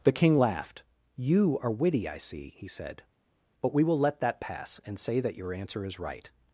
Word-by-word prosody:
The 135 - +8
king 155 -2 +6
laughed. 125 -4 0 0.3
"You 160 +4 +3
are 120 - -1
witty, 135 - +1
I - - -8
see," 70 -2 -4
he - - -14
said. - - -7 0.6
"But 130 - +1
we 145 +1 +5
will 165 -1 +3
let 145 +1 +2
that 120 -1 -1
pass, - - -4
and 100 -2 -8
say 115 +2 +2
that 125 - -2
your 90 -1 -7
answer 100 +2 -6
is 95 -1 -7
right. 90 - -9
125 Hz, 210 wpm, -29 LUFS, 100-145 Hz, 0.6 s, The